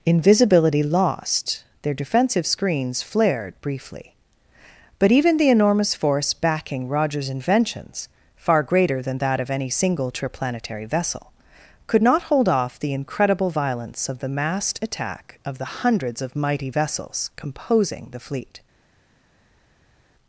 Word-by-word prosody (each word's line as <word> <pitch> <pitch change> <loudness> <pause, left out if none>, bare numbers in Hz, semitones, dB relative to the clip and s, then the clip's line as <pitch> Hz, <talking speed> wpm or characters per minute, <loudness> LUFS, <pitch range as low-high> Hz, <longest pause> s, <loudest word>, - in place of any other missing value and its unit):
Invisibility 170 -3 +6
lost, 175 +4 0 0.2
their 145 - -1
defensive 180 - +1
screens 135 -10 -1
flared 140 - 0
briefly; 140 -3 -9 0.8
but 200 +2 +4
even 310 +6 +6
the 295 -4 +5
enormous 210 -2 +4
force 145 -1 0
backing 155 -5 -3
Roger's 145 -1 -2
inventions, 190 - -1 0.3
far 160 -3 +2
greater 170 -5 +1
than 130 0 -5
that 135 -1 0
of 130 +1 -5
any 135 -1 -3
single 140 -2 0
Triplanetary 120 -4 -7
vessel, 160 +9 -4 0.5
could 220 -1 +3
not 250 +9 +5
hold 275 -5 +2
off 125 -1 0
the 145 -2 -4
incredible 190 +7 0
violence 135 -7 -4
of 130 -2 -7
the 130 - -5
massed 155 +8 -2
attack 220 0 -8
of 140 -1 -8
the 130 +2 -8
hundreds 160 - 0
of 130 +2 -8
mighty 145 -2 -2
vessels 150 +2 -3
composing 175 - -2
the 125 - -11
Fleet. 130 -2 -10
150 Hz, 130 wpm, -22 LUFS, 130-195 Hz, 0.8 s, Invisibility